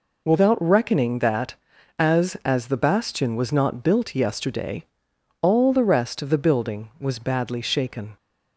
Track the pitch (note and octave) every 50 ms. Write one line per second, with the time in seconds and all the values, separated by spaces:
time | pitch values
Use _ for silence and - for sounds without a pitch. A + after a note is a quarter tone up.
0 | _ _ _ _ _ D#3 D#3+ D3+ G3 G3+ A3+ - E3+ E3 F#3+ G#3+ A#3+ - - D3
1 | B2 A#2+ B2 A#2+ B2 A#2 G#2+ A2 B2 - - _ _ _ _ _ _ _ _ -
2 | D#3+ D#3 E3 E3+ F3 F#3 - - _ - C3 B2+ A#2 A#2+ C3+ A#2 C#3 C#3+ F3 A3+
3 | A#3 - - - C#3+ A#2+ A2+ A2+ B2+ A2 D3 C#3+ C3+ C3+ - B2 A#2 D#3+ G3 B3
4 | A3+ - - C3 B2 G#2 - - - C#3 - - F#2 - G#2 - - _ _ _
5 | _ _ _ _ _ _ _ _ - F3 G#3 A#3+ B3+ C4+ C4 C4 A#3+ G3+ D#3+ B2+
6 | A#2+ - - - D3 C3+ D#3 C#3+ C#3 E3+ C#3+ B2 A2+ A#2 G#2 G#2 A2+ A2 _ _
7 | C3+ C3+ B2+ A2+ - C3 C3 B2+ B2 A2+ B2 A#2+ A#2 - - D3 C3 B2 - A2+
8 | G2+ G#2 G#2+ _ _ _ _ _ _ _ _